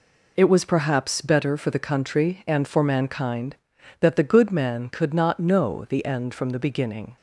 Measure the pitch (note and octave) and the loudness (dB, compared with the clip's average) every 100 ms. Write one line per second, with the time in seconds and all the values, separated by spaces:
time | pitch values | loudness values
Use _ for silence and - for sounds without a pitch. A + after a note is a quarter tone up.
0 | _ _ _ - F3+ F#3 - E3+ D3 C#3 | _ _ _ 2 6 6 4 0 2 0
1 | - - C#3+ D3+ C#3+ D3 D3+ C3+ - C#3+ | -2 -8 2 2 2 -2 -2 -4 -2 -2
2 | C3 D3+ D#3+ F#3 - D3 C#3+ D#3+ D3 C3 | 0 0 0 -2 -2 -2 0 0 2 0
3 | C3 - B2+ A#2+ B2+ - _ _ - - | -2 -4 -4 -4 -8 -12 _ _ -20 0
4 | E3 D#3+ C#3+ A3+ A3 F3 B2+ A#2+ A#2+ - | 2 2 4 4 6 0 -2 -4 -8 -4
5 | B2 E3 E3 - F3 F#3+ A#2+ - - C3+ | -2 0 0 0 0 2 0 -4 -4 -4
6 | - B2+ B2 - C3 B2 C#3+ B2+ A#2+ A2 | -2 -4 -6 -6 -4 -2 -4 -2 -4 -6
7 | G#2 - | -12 -16